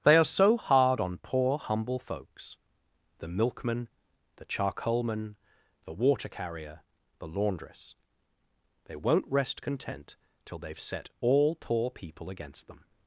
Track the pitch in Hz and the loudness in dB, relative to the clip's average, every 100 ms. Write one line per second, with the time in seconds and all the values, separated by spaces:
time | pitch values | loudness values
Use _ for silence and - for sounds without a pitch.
0 | - 160 160 - 196 233 - 135 127 127 | 8 8 6 6 6 4 4 6 6 2
1 | 92 87 - 131 127 139 - 110 110 127 | -2 -4 -2 0 2 0 -2 -2 -2 -6
2 | - 76 64 - - - _ _ _ _ | -6 -8 -8 -16 -18 -18 _ _ _ _
3 | _ _ 82 90 120 - 120 120 117 _ | _ _ -6 0 0 0 -4 -4 -6 _
4 | _ _ _ - - - 98 - - 117 | _ _ _ -20 -8 -2 0 0 -2 0
5 | 120 107 107 104 _ _ _ _ - 85 | 0 -4 -6 -12 _ _ _ _ -12 0
6 | 127 127 104 - 90 82 76 78 _ _ | 2 2 -4 -8 -8 -8 -10 -14 _ _
7 | _ _ 80 90 104 90 71 - - - | _ _ -6 0 0 -2 -8 -16 -20 -20
8 | _ _ _ _ _ _ _ _ - 78 | _ _ _ _ _ _ _ _ -14 -4
9 | 101 170 - 139 135 - - 139 - 139 | 0 0 2 -2 -2 -6 -6 -6 -6 -10
10 | - - _ _ - 82 78 80 - 87 | -14 -20 _ _ -14 -10 -10 -10 -8 -8
11 | - _ 120 139 147 165 - 117 123 - | -10 _ 2 4 2 0 -2 -2 -2 -6
12 | 82 - 85 95 73 - - 87 _ _ | -12 -10 -10 -10 -12 -14 -18 -20 _ _